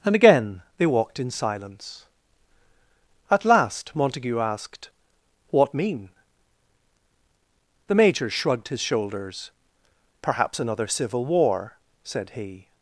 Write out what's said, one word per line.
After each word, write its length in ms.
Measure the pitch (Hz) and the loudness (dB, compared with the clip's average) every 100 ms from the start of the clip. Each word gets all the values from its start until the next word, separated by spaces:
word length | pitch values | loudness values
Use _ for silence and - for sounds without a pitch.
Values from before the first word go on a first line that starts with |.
And 120 | 208 | 2
again 460 | 208 226 147 107 92 _ _ | 8 8 8 2 -10 _ _
they 100 | 170 | 2
walked 320 | 120 110 - | 2 0 -6
in 100 | 127 | -8
silence. 720 | - 113 104 101 98 - - _ _ _ _ _ _ _ _ _ _ _ _ _ | -4 -4 -4 -10 -16 -18 -20 _ _ _ _ _ _ _ _ _ _ _ _ _
At 160 | 202 | 0
last 460 | 220 226 113 - - | 4 4 4 -6 -10
Montague 460 | 156 139 139 123 117 | -4 -2 -4 -6 -4
asked, 500 | 113 107 - - - _ _ _ _ _ _ | -4 -6 -12 -20 -20 _ _ _ _ _ _
"What 200 | 147 143 | 2 2
mean?" 380 | 143 208 135 98 _ _ _ _ _ _ _ _ _ _ _ _ _ _ _ _ _ _ | 0 -4 -6 -12 _ _ _ _ _ _ _ _ _ _ _ _ _ _ _ _ _ _
The 80 | |
Major 340 | 202 214 - 117 | 4 4 4 -6
shrugged 400 | - - 123 - | -4 -2 -2 -4
his 120 | 131 | -8
shoulders. 720 | - 120 101 101 98 - - _ _ _ _ _ _ _ | -2 -2 -2 -8 -10 -14 -18 _ _ _ _ _ _ _
"Perhaps 380 | - 123 113 - | -6 -2 -2 -2
another 280 | 120 107 107 | -6 -4 -4
civil 380 | - 120 123 | -4 -4 -4
war," 480 | 131 175 135 95 95 _ _ _ | -2 2 2 0 -6 _ _ _
said 280 | - 127 95 | -10 -10 -8
he. 360 | 123 101 95 _ _ | -12 -12 -14 _ _